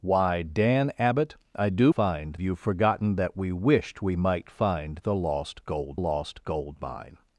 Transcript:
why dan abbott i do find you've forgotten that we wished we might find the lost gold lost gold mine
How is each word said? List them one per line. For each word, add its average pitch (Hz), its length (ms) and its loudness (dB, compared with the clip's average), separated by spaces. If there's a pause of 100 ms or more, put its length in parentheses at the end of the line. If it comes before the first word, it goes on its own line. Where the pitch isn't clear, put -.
why 92 400 2
dan 113 560 2
abbott 123 380 0 (200)
i 101 140 0
do 120 240 6
find 80 520 0
you've 92 180 -2
forgotten 104 560 2
that 90 220 -2
we 95 160 -4
wished 110 500 0
we 95 140 0
might 90 340 0
find 82 520 -2
the 104 120 0
lost 80 500 -4
gold 71 340 -4
lost 78 480 -4
gold 73 360 -6
mine 65 380 -12 (200)